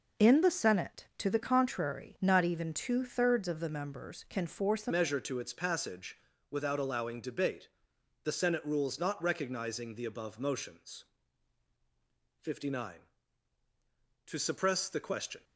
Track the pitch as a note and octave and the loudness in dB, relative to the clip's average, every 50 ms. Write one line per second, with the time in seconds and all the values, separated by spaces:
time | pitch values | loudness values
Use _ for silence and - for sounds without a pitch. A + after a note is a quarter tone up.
0 | _ _ _ _ G#3 A3+ C4 D#4 D#4+ F#4 - - - A3 G#3+ F#3 C3+ - _ - | _ _ _ _ 8 8 10 10 8 4 4 4 4 4 4 4 0 -4 _ -16
1 | - _ _ - - G3 F#3+ A3 - - B3+ B3+ B3+ B3 - - D#3+ C#3 C#3 A#2+ | -20 _ _ -4 -2 0 0 0 2 4 4 4 4 2 0 -2 -2 -2 -4 -6
2 | - - - _ F#3 F#3+ F#3+ F#3 E3+ F3 E3+ D#3+ E3 E3 D#3 - - - A#3+ B3 | -10 -14 -6 _ 4 6 6 6 6 4 0 -2 -4 -4 -4 -4 -2 0 0 0
3 | B3+ B3 - - A#3+ B3 B3 A#3 F#3 F#3 E3 D#3 E3 D3+ D#3 D3 C#3+ C#3+ C#3 C#3 | 0 -2 0 2 4 4 4 2 0 -2 -4 -2 -4 -4 -4 -4 -6 -6 -8 -10
4 | - E2+ E3+ - - - - F#3+ F3 E3 - - G3+ G3 A3 G#3+ - - E3+ F3 | -10 -10 -12 -14 -16 -4 -2 -2 -2 -2 -4 -2 0 0 0 0 0 0 2 2
5 | E3+ C#3 C#3+ C3 - - C3+ B2 A#2+ - - - F3+ F3+ E3+ D#3 - A2+ F#2 F#2 | 2 2 0 -2 -2 -2 -4 -4 -4 -6 -6 -4 -2 -2 0 -2 -2 -6 -8 -10
6 | F#2 - - _ _ _ _ _ _ _ C#3+ C#3+ C3+ C#3+ C#3+ C#3+ C#3 C3 B2+ A#2+ | -12 -14 -16 _ _ _ _ _ _ _ -6 -4 -2 0 0 0 -2 -2 -2 -2
7 | A#2 A#2 A#2 A#2+ A2 B2+ A2+ F#3 F#3+ D3+ F2+ - - _ _ _ _ _ _ _ | -2 -2 -6 -6 -8 -6 0 2 0 0 0 -4 -14 _ _ _ _ _ _ _
8 | _ _ _ _ _ D3+ - - F3+ F3 E3+ D3+ - D3 D3+ D3 C#3+ C3 - - | _ _ _ _ _ -4 -2 0 2 2 2 0 -2 0 0 2 0 0 -2 0
9 | F3 F#3+ G3+ G3+ E3 F3 E3 - C#3+ B2 B2+ A#2+ A2+ A#2 A2+ A#2 A#2+ A#2 A2 A2+ | -2 -2 0 0 0 -2 0 0 -2 -4 -4 -4 -4 -4 -4 -6 -8 -8 -6 -6
10 | A#2+ A2+ G2+ A#2+ A2 G#2+ G2 A2 C3 C#3+ C3+ A#2+ - F#2+ E2 E2+ _ - - - | -6 -6 -6 -6 -8 -8 -6 -4 -2 -2 -2 -2 -6 -10 -14 -18 _ -18 -18 -18
11 | - _ _ _ _ _ _ _ _ _ _ _ _ _ _ _ _ _ _ _ | -18 _ _ _ _ _ _ _ _ _ _ _ _ _ _ _ _ _ _ _
12 | _ _ _ _ _ _ _ _ _ D#3+ D3 - - C#3 C3+ B2+ A#2 F#2+ E2+ - | _ _ _ _ _ _ _ _ _ -6 -6 -4 -4 -4 -4 -4 -6 -8 -12 -16
13 | _ _ _ _ _ _ _ _ _ _ _ _ _ _ _ _ _ _ _ _ | _ _ _ _ _ _ _ _ _ _ _ _ _ _ _ _ _ _ _ _
14 | _ _ _ _ _ - - C#3+ - - C#3+ - - F#3+ F#3+ - - - - D3+ | _ _ _ _ _ -8 -6 -4 -2 -2 -2 0 0 0 0 0 -4 -4 -6 -8
15 | - - - G#2 - - - F#2+ _ _ _ | -4 -4 -6 -6 -6 -8 -10 -14 _ _ _